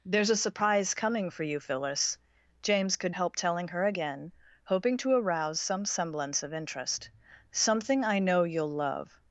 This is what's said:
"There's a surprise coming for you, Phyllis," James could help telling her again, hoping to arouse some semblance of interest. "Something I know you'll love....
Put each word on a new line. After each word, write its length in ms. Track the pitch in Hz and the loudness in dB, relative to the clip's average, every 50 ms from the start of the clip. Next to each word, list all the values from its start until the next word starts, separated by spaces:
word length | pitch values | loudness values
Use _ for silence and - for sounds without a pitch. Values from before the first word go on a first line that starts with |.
| _ | _
"There's 280 | 185 190 214 208 214 | 2 2 2 4 4
a 40 | 226 | 2
surprise 600 | 208 - 214 - - 208 208 208 202 196 196 - | 2 2 -2 0 2 2 4 4 4 2 0 -2
coming 340 | - 226 220 233 220 190 175 | -2 0 0 0 0 -2 -4
for 140 | - - 160 | -4 -4 -4
you, 160 | 151 147 147 | -2 -2 -4
Phyllis," 580 | - - 135 131 139 135 139 - - - - - _ _ _ _ _ _ _ _ - | -4 -4 -4 -2 -2 -4 -2 -2 -2 -2 -2 -6 _ _ _ _ _ _ _ _ 0
James 340 | - 208 196 190 190 - | 2 2 2 2 0 -2
could 180 | - - 180 175 | -2 -2 -4 -2
help 220 | 185 180 175 - | -2 -2 -2 -2
telling 320 | - - 175 170 175 180 170 | -2 0 0 0 0 -4 -4
her 180 | 175 175 190 | -2 0 0
again, 460 | 208 202 180 156 147 139 139 147 170 - - - - - _ _ | 0 0 0 -4 -4 -6 -8 -12 -14 -16 -20 -20 -20 -20 _ _
hoping 340 | - 190 190 - 247 254 247 | -2 -2 2 2 0 0 0
to 140 | - 262 | 2 2
arouse 480 | 262 247 220 185 170 160 156 156 156 - | 2 4 4 2 0 0 0 -2 -2 -4
some 260 | - - 190 190 202 | -2 -2 -2 -2 -2
semblance 560 | - - - 175 165 151 151 143 139 139 - | -4 -2 -2 -2 -2 -2 -4 -4 -2 -4 -4
of 100 | - 143 | -4 -4
interest. 560 | 156 160 160 - - 135 127 - - - - - - - - - - - _ _ | -6 -6 -6 -6 -8 -8 -6 -6 -6 -6 -8 -14 -20 -20 -20 -20 -20 -20 _ _
"Something 540 | - - - 233 220 220 214 - 269 269 254 | -4 0 2 2 2 2 2 0 0 2 2
I 140 | 220 202 196 | 2 2 2
know 260 | 190 185 180 180 175 | 4 4 4 4 4
you'll 240 | 170 165 165 156 151 | 4 2 0 0 0
love.... 500 | 147 147 147 139 - - - - - _ _ _ | -2 -2 -2 -2 -2 -4 -6 -10 -16 _ _ _